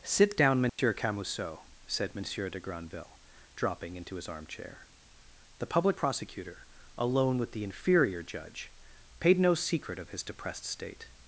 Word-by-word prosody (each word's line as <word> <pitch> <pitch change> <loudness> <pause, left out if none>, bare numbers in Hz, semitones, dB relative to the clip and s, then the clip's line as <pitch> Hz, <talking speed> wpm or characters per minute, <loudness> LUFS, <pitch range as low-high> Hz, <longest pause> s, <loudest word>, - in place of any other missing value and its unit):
"Sit 205 +1 +5
down, 135 -5 +6
Monsieur 125 -1 +2
Camusot," 100 -3 -3 0.2
said - - -2
Monsieur 95 - -4
de 95 - -8
Granville, 85 -3 -10 0.4
dropping 85 +1 -3
into 90 +1 -10
his 90 - -8
armchair. 80 0 -11 0.7
The - - -4
public 190 +4 +3
prosecutor, 140 -5 -4 0.3
alone 130 +1 +2
with 120 -2 -2
the 110 - -6
inferior 100 - +3
judge, 90 - -10 0.5
paid 180 +2 +7
no 180 -1 +6
secret 165 - -2
of 90 - -11
his - - -5
depressed - - -8
state. - - -7
120 Hz, 145 wpm, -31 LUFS, -, 0.7 s, paid